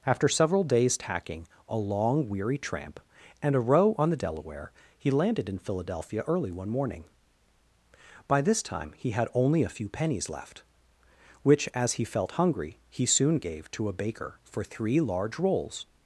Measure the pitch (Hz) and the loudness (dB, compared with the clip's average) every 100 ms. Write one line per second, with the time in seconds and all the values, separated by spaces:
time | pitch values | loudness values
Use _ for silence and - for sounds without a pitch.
0 | - 123 143 - 160 196 170 120 123 - | 0 2 2 4 4 4 4 4 4 2
1 | - 90 - 80 82 _ - 110 101 101 | -4 -6 -6 -12 -12 _ -6 -4 -2 0
2 | 110 147 120 98 104 139 - 76 76 - | 2 2 0 -2 -2 -4 -4 -8 -8 -16
3 | _ - - - 147 139 117 147 208 - | _ -20 -20 -4 2 2 6 6 6 4
4 | 160 156 82 78 78 73 73 - - _ | 0 0 -2 -4 -10 -12 -12 -16 -20 _
5 | 143 135 196 226 98 95 - 95 90 85 | 2 2 2 0 -2 -6 -4 -6 -4 -8
6 | - 107 - 180 110 90 95 123 135 80 | -4 -4 -2 -2 -2 -6 -4 -2 -4 -6
7 | 78 _ _ _ _ _ _ _ _ - | -16 _ _ _ _ _ _ _ _ -20
8 | - - - 139 156 220 - 85 76 - | -20 -20 0 2 2 0 -2 -8 -8 -6
9 | 131 110 117 127 131 160 107 - 104 - | -4 -2 0 2 2 2 0 -4 -10 -4
10 | 160 104 - 71 - - _ _ _ _ | -2 -2 -6 -10 -12 -20 _ _ _ _
11 | _ _ - - 139 143 - 123 123 - | _ _ -20 -2 4 4 2 -2 -2 -2
12 | 113 110 92 - 180 110 76 - _ - | -2 -2 -2 2 2 2 -6 -10 _ -2
13 | 123 - 139 165 85 78 - - 107 95 | 0 4 4 2 -2 -8 -10 -4 -4 -2
14 | 104 - 69 - - - 101 - 110 147 | -4 -4 -12 -12 -10 -8 -8 -4 0 2
15 | 135 90 107 - 190 139 73 - - _ | 2 -2 -2 -2 0 0 -2 -10 -14 _